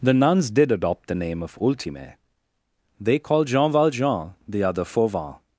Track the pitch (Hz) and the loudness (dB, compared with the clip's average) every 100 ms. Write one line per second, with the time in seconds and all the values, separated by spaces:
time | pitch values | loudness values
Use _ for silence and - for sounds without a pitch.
0 | 127 131 139 190 135 110 147 101 85 90 | 4 4 4 2 2 2 2 2 0 -4
1 | - 90 85 82 82 - 117 139 - 69 | -4 -4 -4 -6 -10 -2 -2 -2 -8 -12
2 | 67 - _ _ _ _ _ _ _ _ | -16 -20 _ _ _ _ _ _ _ _
3 | 104 147 - 156 143 131 151 151 156 123 | -2 -2 0 0 2 2 2 4 2 0
4 | 139 101 80 - - 101 95 90 87 - | -2 -2 -6 -16 -8 -2 -2 -2 -4 0
5 | 113 98 76 67 _ | 0 -2 -8 -14 _